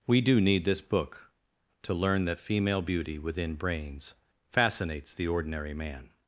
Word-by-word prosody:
We 125 Hz, 0 st, +6 dB
do 125 Hz, -2 st, +6 dB
need 95 Hz, -3 st, +4 dB
this 95 Hz, 0 st, +2 dB
book 95 Hz, -, -3 dB, 0.5 s
to -, -, -2 dB
learn 95 Hz, +1 st, +2 dB
that 85 Hz, 0 st, -2 dB
female 100 Hz, -2 st, +1 dB
beauty 85 Hz, -4 st, -3 dB
within 80 Hz, +1 st, -4 dB
brains 75 Hz, -4 st, -5 dB, 0.4 s
fascinates 75 Hz, -2 st, +1 dB
the 90 Hz, -, -3 dB
ordinary 80 Hz, -3 st, -3 dB
man. 75 Hz, -4 st, -9 dB
85 Hz, 155 wpm, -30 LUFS, 80-95 Hz, 0.5 s, We